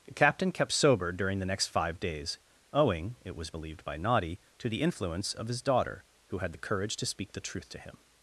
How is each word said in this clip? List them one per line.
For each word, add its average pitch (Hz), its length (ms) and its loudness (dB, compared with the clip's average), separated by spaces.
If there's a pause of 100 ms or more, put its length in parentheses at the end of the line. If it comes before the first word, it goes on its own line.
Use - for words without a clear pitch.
The 123 80 -16
captain 156 380 4
kept - 200 0
sober 101 400 6
during 95 280 0
the 95 60 0
next 92 220 0
five 85 320 0
days, 80 400 -4 (340)
owing, 113 500 4
it 90 120 -10
was 80 160 -8
believed 78 340 -10
by 73 140 -6
Noddy, 90 420 2 (200)
to - 100 -6
the 110 140 -2
influence 101 520 -2
of 113 140 -6
his 120 140 -4
daughter, 123 420 0 (240)
who 98 100 -4
had 90 140 -4
the 80 80 -10
courage 104 400 -4
to - 80 -4
speak - 280 -8
the 98 60 -8
truth - 300 -10
to - 80 -14
him. - 200 -16 (240)